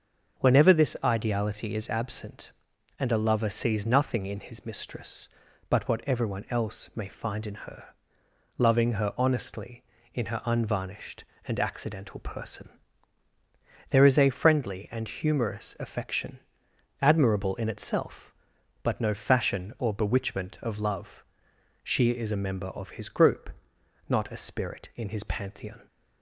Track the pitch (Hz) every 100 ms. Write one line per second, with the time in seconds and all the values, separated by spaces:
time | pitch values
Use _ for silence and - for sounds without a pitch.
0 | _ _ _ _ 131 131 160 160 151 -
1 | 127 117 110 101 104 104 104 107 110 110
2 | 123 - - - - _ _ _ _ _
3 | 127 113 110 110 107 - 120 107 107 131
4 | - 110 95 101 - 117 117 - - -
5 | - - - _ _ _ _ 123 - 113
6 | - 120 110 98 - 120 110 - - -
7 | 95 - 110 104 110 98 - - - _
8 | _ _ _ _ _ - 120 113 117 107
9 | 104 - 131 127 - - 107 120 _ _
10 | _ - 98 117 - 117 110 101 92 104
11 | - - - _ - 113 107 - 107 98
12 | 101 - - - - - - - _ _
13 | _ _ _ _ _ _ _ - - 135
14 | 139 131 139 - 165 151 117 92 - 113
15 | 110 - 151 151 107 101 - - - -
16 | - - 123 127 _ _ _ _ _ _
17 | 139 160 127 104 98 95 110 107 - 190
18 | - - - _ _ _ _ _ 120 107
19 | 110 104 - 127 - 95 92 - 120 101
20 | 104 127 - 120 92 - 117 104 104 98
21 | 104 - _ _ _ _ _ _ - -
22 | 120 117 110 104 98 95 95 - 95 -
23 | 107 - 156 - - - _ _ _ _
24 | - 120 104 110 - - 92 - - -
25 | 104 107 - - 98 - 113 - - _
26 | _ _